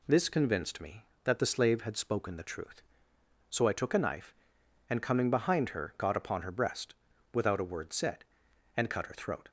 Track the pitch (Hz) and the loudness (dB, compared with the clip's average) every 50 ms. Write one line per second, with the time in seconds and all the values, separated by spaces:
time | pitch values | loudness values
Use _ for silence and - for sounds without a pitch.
0 | _ - 143 165 - - - 156 147 120 104 92 82 - - - 78 76 87 110 | _ 6 4 4 4 2 2 2 2 4 2 0 0 -6 -10 -10 -14 -14 -14 -18
1 | - _ _ _ _ 127 123 - 127 - - - 123 113 117 113 - 117 107 - | -20 _ _ _ _ 0 2 2 2 0 4 4 4 4 4 2 0 -6 -6 -6
2 | - _ 107 101 - - 87 82 85 - - - 85 - - - - _ _ _ | -4 _ -4 -4 -4 -6 -10 -10 -10 -10 -10 -10 -10 -12 -14 -20 -20 _ _ _
3 | _ _ _ _ _ _ _ _ _ _ - - 123 110 98 - 127 - - 202 | _ _ _ _ _ _ _ _ _ _ 0 2 4 4 4 2 -2 2 2 2
4 | 147 82 69 80 - - _ _ _ _ _ _ _ _ _ _ _ _ 123 117 | 2 0 -2 -6 -12 -20 _ _ _ _ _ _ _ _ _ _ _ _ -2 -2
5 | - - 127 127 123 123 131 120 - 185 185 165 127 - - 85 76 78 - - | 0 0 2 2 4 2 2 2 2 2 2 2 0 -2 -4 -6 -8 -8 -6 -2
6 | 101 98 101 101 - - 104 90 87 92 90 113 123 - - - - - - _ | 0 0 0 0 -2 -2 -6 -4 -4 -6 -2 -2 -2 -2 -2 -6 -12 -14 -16 _
7 | _ _ _ _ _ _ - 120 110 107 101 92 95 87 90 82 80 80 - - | _ _ _ _ _ _ -2 0 2 2 2 2 -2 -4 -4 -8 -6 -6 -6 -4
8 | - 151 82 - - _ _ _ _ _ _ _ _ _ _ - 117 113 - 98 | -4 -4 -6 -8 -20 _ _ _ _ _ _ _ _ _ _ -2 -2 0 -2 -4
9 | - - - - - - 95 - - - | -6 -6 -10 -10 -6 -6 -6 -6 -6 -20